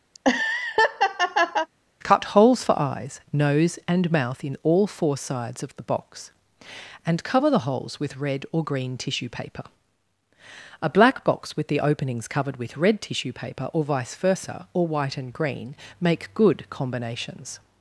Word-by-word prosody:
Cut - - +5
holes 225 +4 +7
for - - +3
eyes, 140 -1 -4
nose 145 +3 +3
and 175 0 +2
mouth 135 -3 -1
in 140 -2 -6
all 175 +6 +4
four 155 -6 -1
sides 125 -3 -7
of - - -10
the - - -14
box - - -6 0.7
and 165 -1 0
cover 270 +4 +3
the 255 -6 +3
holes 135 0 -5
with 140 -2 -5
red 135 0 -4
or 165 0 0
green 130 -3 -4
tissue 130 0 -4
paper. - - -11 1.2
A - - 0
black 230 +7 +6
box - - -1
with 155 -1 -4
the 150 -2 +1
openings 140 -6 -1
covered 140 -2 -3
with 120 +3 -9
red 205 +6 +3
tissue 130 - -4
paper 125 +2 -9
or 160 -2 0
vice 135 -5 -3
versa 190 -1 -2
or 175 -2 +1
white 145 -2 -2
and 130 -3 -8
green 135 -1 -5 0.2
make 170 -2 0
good 215 -2 +3
combinations. 125 -3 -7
145 Hz, 150 wpm, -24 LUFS, 130-170 Hz, 1.2 s, holes